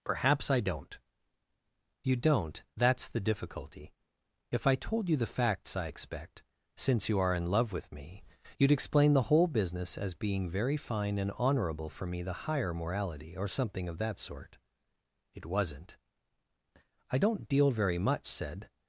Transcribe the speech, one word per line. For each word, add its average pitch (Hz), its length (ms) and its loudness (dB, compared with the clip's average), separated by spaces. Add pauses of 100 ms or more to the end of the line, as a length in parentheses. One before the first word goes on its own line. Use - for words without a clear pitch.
"Perhaps 135 460 2
I 131 120 2
don't." 85 360 -6 (1080)
"You 131 100 2
don't. 120 480 2 (140)
That's 123 320 2
the 120 100 -2
difficulty. 82 760 -4 (540)
If - 160 -2
I 135 100 4
told 214 340 -4
you 156 80 4
the 120 100 0
facts, - 480 -2
I 87 120 -2
expect, - 580 -8 (320)
since - 340 2
you 107 80 2
are 92 160 4
in 87 140 0
love 107 260 2
with 80 180 -6
me, 76 320 -12 (340)
you'd 139 160 6
explain 147 400 4
the 135 180 4
whole 165 160 6
business 92 500 -2
as 98 180 -4
being 98 340 -2
very 117 280 0
fine 104 400 -2
and 98 220 0
honorable 90 500 0
for - 180 -8
me 87 160 -4
the 90 200 -6
Higher 117 320 -2
Morality, 85 600 -4
or 98 100 -2
something 95 420 -2
of 85 100 -8
that 107 200 -2
sort... - 400 -8 (720)
It - 140 -14
wasn't." 85 500 -2 (1120)
"I 135 80 0
don't 190 280 0
deal 139 240 4
very 98 280 2
much," 117 280 0
said 85 420 -4 (200)